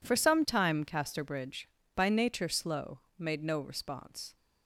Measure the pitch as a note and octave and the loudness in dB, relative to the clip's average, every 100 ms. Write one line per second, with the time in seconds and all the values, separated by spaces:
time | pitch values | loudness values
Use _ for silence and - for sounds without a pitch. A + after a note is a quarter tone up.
0 | - F4 D#4 D#4+ D4+ A#3 F3+ D3+ D3+ D#3+ | 2 4 6 6 4 4 4 2 0 -4
1 | C#3+ - C#3+ C#3+ C3 - - _ _ - | -4 -6 -6 -6 -6 -10 -16 _ _ 0
2 | F#3+ G#3+ A#3+ - E3 - E3+ D3 - C#3 | 2 4 2 0 -2 -2 -2 -4 -4 -14
3 | _ - D#3+ D#3 D#3 D#3 C#3 C#3 - C3 | _ -8 -4 -2 -2 -2 -4 -8 -8 -10
4 | - - - _ _ _ | -10 -14 -14 _ _ _